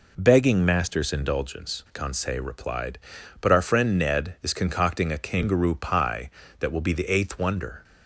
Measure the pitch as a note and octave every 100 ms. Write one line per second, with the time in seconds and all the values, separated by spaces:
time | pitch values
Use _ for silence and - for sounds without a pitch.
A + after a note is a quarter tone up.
0 | _ - F#2+ C3 C3 G2+ F2+ F2 F2 D#2+
1 | D2 D2 C#2+ C#2+ C#2 G1+ G1+ - - -
2 | C#2+ B1+ - B1+ C2 A#1+ - B1 B1+ -
3 | - - - - G#2 F2+ - A#2 A#2+ F#2
4 | D2+ D2 D#2 - - - F#2 D#2+ F2 -
5 | E2 D2+ - F#2 F2 F#2 F2 D#2 - F2+
6 | B1+ A1+ B1 - - - C#2 D#2+ E2 D#2+
7 | - F#2+ G2 - F2+ G2 B1 - - -